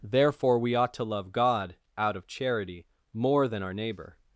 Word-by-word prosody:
Therefore 130 +2 +4
we 120 +1 0
ought 125 0 +2
to 120 - -4
love 100 -4 -5
God, 115 -6 +1 0.2
out 105 -1 +1
of 95 -1 -12
charity, 100 -10 -4 0.3
more 135 +5 +3
than 110 -5 -5
our 95 0 -6
neighbor. 110 +3 -7
115 Hz, 180 wpm, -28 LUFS, 100-125 Hz, 0.3 s, Therefore